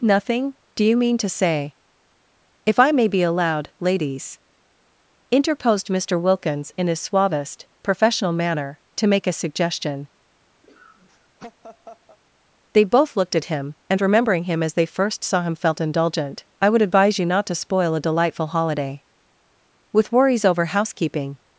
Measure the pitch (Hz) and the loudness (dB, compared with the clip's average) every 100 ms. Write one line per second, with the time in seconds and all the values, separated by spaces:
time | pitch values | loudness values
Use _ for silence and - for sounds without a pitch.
0 | 220 196 - 233 277 - _ - 214 240 | 4 2 0 -4 -4 -10 _ 0 2 4
1 | 240 240 196 - 180 151 143 _ _ _ | 2 0 -2 -2 0 0 -6 _ _ _
2 | _ _ _ _ _ _ - 214 269 294 | _ _ _ _ _ _ 0 4 4 4
3 | 220 185 175 175 170 156 - _ 180 185 | 2 2 0 0 0 -2 -6 _ -2 -2
4 | 147 131 - - _ _ _ _ _ _ | -2 -6 -12 -18 _ _ _ _ _ _
5 | _ _ _ 262 285 294 240 202 - 185 | _ _ _ 0 0 0 0 0 -2 -4
6 | - 175 180 190 - 147 147 - 175 165 | -2 0 2 0 -2 -4 -8 -4 -2 -2
7 | - 196 196 151 143 - - _ - 190 | -2 0 0 -2 -6 -14 -20 _ -4 0
8 | 226 - 185 170 170 156 139 147 _ - | 0 2 -2 -2 -2 -4 -6 -12 _ -2
9 | 208 196 185 165 160 - 175 - 151 139 | 2 2 0 -4 -6 -2 -4 -2 -6 -6
10 | 143 _ _ _ _ _ _ _ - _ | -10 _ _ _ _ _ _ _ -20 _
11 | 185 _ _ _ 330 _ 226 214 - 220 | _ _ _ _ -20 _ -20 -20 -20 -20
12 | _ 107 _ _ _ _ _ 214 202 247 | _ -20 _ _ _ _ _ 2 4 4
13 | 302 202 185 170 - 151 139 - _ 190 | 4 0 0 -2 -2 -6 -6 -12 _ 0
14 | 196 214 233 175 175 165 160 170 165 - | 4 2 2 0 0 -2 0 0 -2 0
15 | 202 - - 180 175 165 170 160 160 160 | -2 -4 -2 -2 -2 -2 -2 -2 -2 0
16 | 165 160 143 - _ _ 202 226 202 196 | 0 -2 -6 -10 _ _ 2 2 4 4
17 | 202 202 175 185 202 175 - 185 175 160 | 4 2 0 0 -2 -8 -2 0 0 0
18 | 160 160 170 - 156 165 165 147 135 139 | 0 0 -2 -2 -4 -2 -2 -2 -6 -8
19 | _ _ _ _ _ _ _ _ _ 208 | _ _ _ _ _ _ _ _ _ 0
20 | 214 240 269 240 196 175 165 196 220 - | 2 2 2 4 2 2 0 -2 -4 -4
21 | 156 151 139 139 _ | -4 -2 -6 -10 _